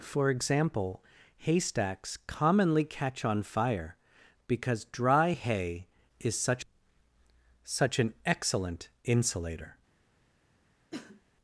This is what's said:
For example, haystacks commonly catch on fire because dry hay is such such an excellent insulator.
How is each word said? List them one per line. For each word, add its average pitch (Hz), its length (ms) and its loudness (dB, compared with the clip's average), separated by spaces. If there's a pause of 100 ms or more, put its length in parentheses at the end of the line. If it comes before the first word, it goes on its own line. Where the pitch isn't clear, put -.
For 139 260 2
example, 127 720 0 (340)
haystacks 123 800 -2
commonly 160 680 2
catch 139 400 -6
on 107 200 0
fire 101 540 -2 (500)
because 120 380 -2
dry 139 460 2
hay 92 580 -2 (300)
is 113 200 -2
such - 280 -2 (1000)
such - 340 0
an 113 160 2 (100)
excellent 95 640 -2 (140)
insulator. 87 760 0 (1700)